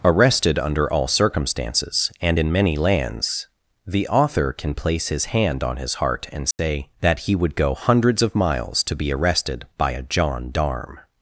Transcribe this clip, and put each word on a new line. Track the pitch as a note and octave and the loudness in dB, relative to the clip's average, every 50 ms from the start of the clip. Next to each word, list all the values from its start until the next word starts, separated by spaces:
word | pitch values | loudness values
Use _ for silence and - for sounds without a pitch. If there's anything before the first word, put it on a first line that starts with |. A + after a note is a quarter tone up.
| - | 4
Arrested | F2+ E2 F2+ A#2+ C3+ - - - E2+ D2+ | 4 6 6 6 6 4 2 2 2 2
under | - C2 D2+ D2 D2+ D2+ - | 2 0 0 0 0 0 2
all | - D2+ C2 | 2 0 0
circumstances | - - - G#2 G#2+ - - C#2+ - - - B1 A1+ - - - - - - - - - _ | 0 2 2 2 2 2 0 -2 -2 -4 -6 -6 -4 -4 -4 -4 -2 -4 -4 -4 -4 -4 _
and | - E2+ E2+ E2 | 0 2 2 2
in | D#2+ D#2 | 2 2
many | E2+ F#2+ G2+ F2+ D2+ D2 | 2 2 2 2 2 2
lands, | D#2 F#2 G2+ D#2 B1+ A#1 A1 A1+ - - - - - _ _ _ _ _ _ _ _ | 2 2 2 2 0 -4 -6 -6 -6 -6 -6 -8 -10 _ _ _ _ _ _ _ _
the | F#2+ F2+ G2 F#2+ - | -2 -2 -2 0 2
author | F#2+ B2+ D3 C#3+ - - D2 C2+ C2 | 2 2 2 2 0 0 0 0 -2
can | - - D2+ C#2+ | -4 -4 -4 -4
place | - - E2 E2 E2 - - | -2 0 0 0 0 -2 -4
his | D#2 C#2+ - | -4 -4 -4
hand | - - A2+ A2 E2+ C#2 C2 | -2 0 0 0 0 0 -2
on | C2 B1 B1+ | -4 -4 -4
his | C2+ C2 C2 - | -4 -6 -6 -4
heart | - D2 C2 B1 - - - | -2 -2 -2 -2 -4 -8 -10
and | - D2 C#2+ - | -8 -6 -4 -4
say | - - E2 D#2+ D2+ C#2+ C#2 _ _ _ | -4 -2 -2 -2 -2 -4 -6 _ _ _
that | - E2+ D#2+ - | 0 0 0 0
he | - - G2+ | 0 0 0
would | F2 F2 E2 - | 2 2 0 2
go | - D2+ C#2+ C2+ | 0 0 0 0
hundreds | - - - A#2+ B2 A2+ B2 A#2 G#2 | 0 2 4 4 6 4 4 4 2
of | A#2 G#2 - | 0 0 2
miles | G#2+ F#2+ E2 C#2+ A#1+ A#1 - - - - | 0 0 2 0 -2 -4 -4 -4 -4 -4
to | - - | -4 -4
be | C2+ D2+ C#2+ | -2 -2 -2
arrested | C#2 C2+ D#2+ F2+ E2 - - - C2 A#1+ - _ _ | 0 2 2 2 2 0 -2 -4 -6 -8 -10 _ _
by | - D2 C2+ | -2 -2 -2
a | B1 B1+ C2 | -2 -6 -6
John | - - F2 E2 D2 C2 A#1+ B1 B1+ | -2 0 0 0 0 0 -4 -6 -4
Darm. | B1+ D#2 D2+ C#2+ B1+ A#1+ - - - - - _ _ _ | -2 -2 0 0 -2 -4 -8 -12 -16 -20 -20 _ _ _